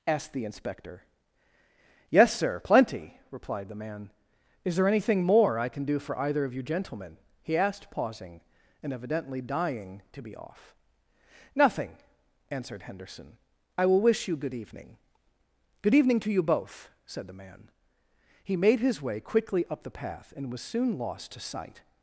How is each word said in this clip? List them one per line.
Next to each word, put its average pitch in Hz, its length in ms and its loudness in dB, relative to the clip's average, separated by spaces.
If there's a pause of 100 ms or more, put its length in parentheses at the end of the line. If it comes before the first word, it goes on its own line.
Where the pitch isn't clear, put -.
asked 151 260 -2
the 123 120 -4
Inspector. 95 580 -10 (1040)
"Yes, 196 240 8
sir, 104 260 -2
plenty," 120 640 4 (120)
replied 104 380 -8
the 107 60 -10
man. 107 360 -10 (520)
"Is 170 140 -2
there 185 100 4
anything 202 360 2
more 180 360 4
I 120 100 -2
can 139 160 -6
do 143 140 0
for 139 180 -6
either 143 280 -2
of 127 80 -6
you 131 100 -6
gentlemen?" 123 540 -6 (240)
he 156 160 -2
asked, 196 340 -2
pausing, 107 500 -8 (400)
and 143 120 -6
evidently 131 480 -6
dying 123 640 -6 (100)
to 139 80 -14
be 113 140 -14
off. - 400 -18 (800)
"Nothing," 165 420 2 (540)
answered 120 320 -8
Henderson; 90 540 -16 (400)
"I 185 80 4
will 185 160 6
wish 226 260 4
you 170 100 -2
good 131 160 -6
evening." - 440 -14 (840)
"Good 208 140 4
evening 254 260 6
to 214 100 -2
you 190 120 2
both," 135 480 -2 (140)
said - 220 -10
the 95 60 -16
man. 98 360 -20 (760)
He 190 140 -2
made 214 220 6
his 220 220 0
way 110 200 -4
quickly 220 480 0
up - 140 -8
the 127 80 -10
path 87 440 -10
and 135 160 -8
was 123 100 -8
soon 233 360 -2
lost 98 360 -6
to 113 60 -16
sight. - 440 -12 (200)